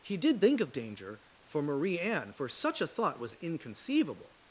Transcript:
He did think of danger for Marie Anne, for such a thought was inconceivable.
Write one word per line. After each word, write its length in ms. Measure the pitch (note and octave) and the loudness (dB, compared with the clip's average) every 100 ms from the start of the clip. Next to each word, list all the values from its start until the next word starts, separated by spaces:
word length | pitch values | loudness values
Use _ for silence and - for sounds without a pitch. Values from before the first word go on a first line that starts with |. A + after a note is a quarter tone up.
He 160 | - G3 | -4 2
did 240 | C#4+ A#3+ | 4 6
think 200 | G#3+ C#4 | 6 6
of 100 | C3 | 2
danger 500 | B2 A2+ G2+ G2 G#2+ - - | -2 -6 -8 -10 -12 -16 -20
for 180 | - D3+ | -6 -2
Marie 380 | D3 C#3 F#3+ E3+ | 0 0 0 0
Anne, 340 | F#3+ G3 G2+ | 0 -2 -4
for 140 | - B2+ | -6 -2
such 340 | - D4+ D#4 | 2 0 0
a 60 | F3 | -2
thought 320 | - G3+ B2+ | 0 0 0
was 160 | A#2 | -8
inconceivable. 1000 | - E3+ D#3+ B2 G#2 - D4 G#3+ G2 - - - | -6 -6 -6 -4 -4 2 2 2 -4 -12 -20 -20